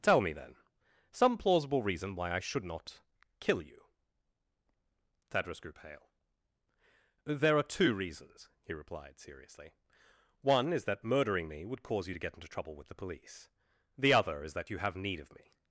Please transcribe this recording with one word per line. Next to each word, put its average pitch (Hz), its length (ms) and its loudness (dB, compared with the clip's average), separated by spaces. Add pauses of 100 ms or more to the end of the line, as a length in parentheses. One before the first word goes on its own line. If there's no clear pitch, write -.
Tell 175 200 8
me, 85 120 0
then, 65 220 -14 (560)
some 247 260 4
plausible 143 460 4
reason 95 320 -2
why 87 160 -2
I 90 80 2
should - 240 -4
not - 380 -10 (380)
kill 139 220 0
you." - 240 -18 (1400)
Tadros 87 320 -4
grew 78 120 -14
pale. - 360 -20 (1120)
"There 151 340 4
are - 200 0
two 151 160 4
reasons," - 560 -8 (140)
he - 100 -8
replied, 73 460 -12
seriously. 69 540 -20 (680)
"One 135 320 4
is 135 120 -2
that 101 180 -2
murdering 107 440 2
me 76 180 -10
would 127 180 -10
cause 98 240 -2
you 92 80 -8
to 85 120 -8
get 82 100 -6
into - 120 -16
trouble - 280 -10
with 71 120 -16
the - 140 -14
police. - 480 -12 (460)
The 135 180 4
other 76 300 2
is 78 100 -10
that 85 160 -6
you 92 100 -6
have 92 180 -4
need 92 240 -6
of - 120 -20
me." - 180 -20 (200)